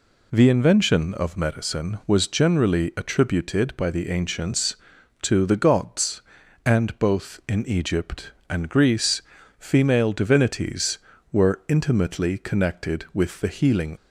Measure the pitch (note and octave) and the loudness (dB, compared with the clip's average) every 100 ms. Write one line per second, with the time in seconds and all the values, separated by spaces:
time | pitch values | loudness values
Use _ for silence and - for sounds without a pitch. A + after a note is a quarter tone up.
0 | _ _ _ G#2+ B2 B2 C#3 G#3 - F2+ | _ _ _ 4 6 6 4 4 4 0
1 | D#2+ - F2 F2 D#2 - - D#2+ E2 G#2+ | 0 -4 -6 -4 -6 -6 -8 -6 -6 -8
2 | - G2+ - - D#3+ E3 A2 E2+ E2+ - | 0 2 2 0 2 2 2 2 0 -4
3 | - - C3 F2+ E2 F#2+ B2 - F2+ E2+ | -8 -4 0 -2 -2 -4 -4 -4 -4 -4
4 | F2 F2 F2 - E2+ - - - _ - | -4 -4 -4 -6 -6 -4 -6 -8 _ -20
5 | _ _ - G2+ F#2+ G#2 E3 A2 - - | _ _ 0 0 2 2 2 2 -2 -6
6 | - - _ - _ _ - A#2 A2 - | -6 -8 _ -20 _ _ 0 0 0 -2
7 | G#2+ G2 - - - G#2 B2 F#2+ E2 E2+ | 0 0 -4 -16 -4 -4 0 -2 -2 -4
8 | - - - _ _ F2+ E2 C#3 C#3+ A2+ | -4 -14 -16 _ _ -6 0 2 4 2
9 | - - _ - - _ - C#3 C#3 B2 | -2 -4 _ -20 -20 _ 0 2 4 2
10 | A2 G#2 G2+ C#3 B2 - F#2 - - - | 2 0 2 4 4 -2 -8 -4 -6 -8
11 | _ _ _ G#2+ F#2+ - - D3+ D3 A#2 | _ _ _ 2 2 2 -2 0 2 0
12 | E2+ - F2 F#2+ - G#2+ F2+ - - D#2+ | 0 -2 -4 -4 -4 -2 -2 -2 -6 -6
13 | - G2+ F2 - F#2+ - C#3+ G#2 D#2 D#2 | -6 -4 -4 -2 -8 0 2 2 -2 -10
14 | _ | _